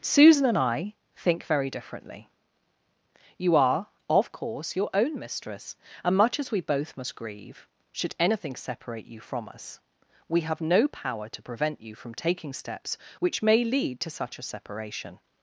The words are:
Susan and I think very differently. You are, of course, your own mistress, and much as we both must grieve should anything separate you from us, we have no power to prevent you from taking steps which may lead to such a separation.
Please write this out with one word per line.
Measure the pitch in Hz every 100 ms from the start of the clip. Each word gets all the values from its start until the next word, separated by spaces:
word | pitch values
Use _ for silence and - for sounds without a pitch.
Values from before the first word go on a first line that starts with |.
Susan | - - 311 294 269
and | 190
I | 127 120 208 - _
think | - 180 165
very | - 147 135
differently. | 127 - 104 - 101 110 _ _ _ _ _ _ _ _ _ - _
You | 180
are, | 160 127 147 202 _ -
of | 160 233
course, | - 127 120 160
your | 185 196
own | 196 269 285
mistress, | 120 - - 101 - - - -
and | 180 190
much | 226 -
as | 277
we | 202
both | - 143 151 -
must | 127
grieve | - 113 104 101 - - _ _
should | - 175 -
anything | 175 214 147
separate | 127 - 120 - 113
you | 117 113
from | - 127 107
us, | - - - _ _ _ _ _
we | 170
have | 156 156
no | 160 185 285
power | - 139 113 107
to | -
prevent | - 113 151 147
you | 110
from | 107 123
taking | 113 165 180 147
steps | 131 - 110 - - - -
which | 175 -
may | 214 226
lead | 233 269 170 123
to | 160
such | - 123 -
a |
separation. | - 107 - 107 107 - 101 90 _ _